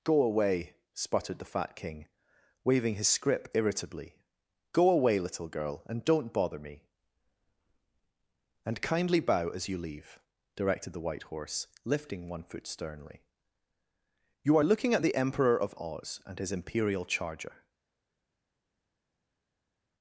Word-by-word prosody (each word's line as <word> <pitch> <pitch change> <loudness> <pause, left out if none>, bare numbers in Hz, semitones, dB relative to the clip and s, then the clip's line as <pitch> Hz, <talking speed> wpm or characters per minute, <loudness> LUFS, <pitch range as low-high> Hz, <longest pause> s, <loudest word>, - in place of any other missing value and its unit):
"Go 155 -2 +5
away!" 100 -6 +1 0.2
sputtered - - -2
the - - -13
fat - - -3
King, 75 -2 -10 0.6
waving 125 -4 +3
his 105 0 +3
scrip - - +3
irritably. 110 -2 -2 0.5
"Go 175 +2 +7
away, 125 - +5
little 90 -2 -5
girl, 75 -2 -6
and 115 0 -6
don't 155 -8 +2
bother 80 -3 0
me." 75 0 -15 1.8
"And 115 0 -4
kindly 175 +1 +3
bow 85 - +2
as 90 -1 -5
you 95 -2 -3
leave," 80 -4 -11 0.4
directed - - -1
the - - -8
White - - -5
Horse, - - -5 0.2
lifting 125 -9 -3
one 85 -1 -8
foot 85 - -13
sternly. 75 -2 -10 1.2
"You 150 +2 +7
are 150 - +6
looking 220 - +4
at 210 - +3
the 165 - +2
Emperor 130 -2 +3
of 100 -4 -2
Oz - - -8
and - - -13
his 95 0 -4
Imperial 100 0 -1
Charger." - - -4
105 Hz, 130 wpm, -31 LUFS, 85-145 Hz, 1.8 s, Go